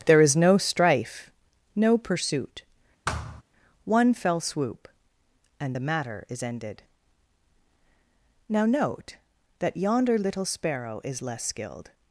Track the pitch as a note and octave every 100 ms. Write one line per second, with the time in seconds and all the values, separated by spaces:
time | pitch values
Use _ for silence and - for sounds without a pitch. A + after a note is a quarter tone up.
0 | - D#3 D3+ D3 F3 G3 - - F3 C3
1 | A#2 - - _ _ _ _ G#3 A3 A#3
2 | - F3 - C#3+ G#2+ - _ _ _ _
3 | - - - - _ _ _ _ - A3
4 | A#3+ A#3+ F#3 E3+ - D3+ B2+ - - _
5 | _ _ _ _ _ _ C#3 B2+ C#3 D#3+
6 | B2+ G2+ - A#2+ A#2+ A#2+ G#2+ G2 _ _
7 | _ _ _ _ _ _ _ _ _ _
8 | _ _ _ _ _ G#3+ A3 C#4+ E3 -
9 | - - _ _ _ _ F3 E3 F#3+ A#3+
10 | B3 A3+ G3 F#3+ F#3+ - E3+ C3+ A#2 A2
11 | C3 C3 B2+ A#2 - - G#2+ C#2 D#2+ _
12 | _